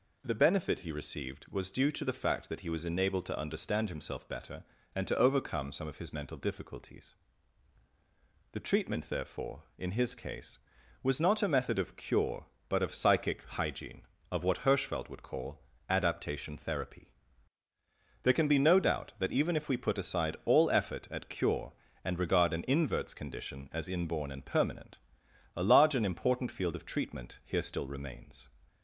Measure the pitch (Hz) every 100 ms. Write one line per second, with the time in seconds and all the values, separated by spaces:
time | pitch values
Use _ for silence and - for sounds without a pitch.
0 | _ _ 117 110 147 190 - 90 85 73
1 | - 78 65 69 - 95 92 131 139 147
2 | 135 - 85 73 - 80 82 82 82 87
3 | 95 92 - - 76 78 - 107 110 78
4 | - 67 - 62 - 76 - _ _ 95
5 | 95 - 127 139 135 78 69 - 80 -
6 | 80 76 73 73 101 - 80 62 - -
7 | - - _ _ _ _ _ _ _ _
8 | _ _ _ _ _ 107 - 214 - 110
9 | - 71 65 - 60 62 - - 92 104
10 | 123 - 76 57 - - _ - - -
11 | 131 131 165 214 196 139 123 101 90 -
12 | - 113 71 53 - _ _ 95 90 -
13 | 101 98 - 80 - - 80 71 64 55
14 | - _ _ 85 90 90 135 135 - 69
15 | - 65 - 69 65 71 - _ - 92
16 | 87 82 - 76 - 73 - 76 69 -
17 | - _ _ _ _ _ _ _ _ _
18 | _ _ 123 127 151 143 147 190 135 60
19 | - - 92 120 156 165 - 123 - 101
20 | - 87 80 78 - 139 165 110 - 69
21 | - 80 - - 123 71 57 - _ _
22 | 92 87 87 90 87 80 - 147 143 82
23 | 71 - 71 62 - 69 69 82 85 90
24 | 85 82 71 69 - 156 123 - - -
25 | _ _ _ _ _ - 95 127 151 139
26 | 104 85 - 123 123 - 90 82 - -
27 | 135 69 60 - - 90 - 85 67 69
28 | 69 57 53 - - - - _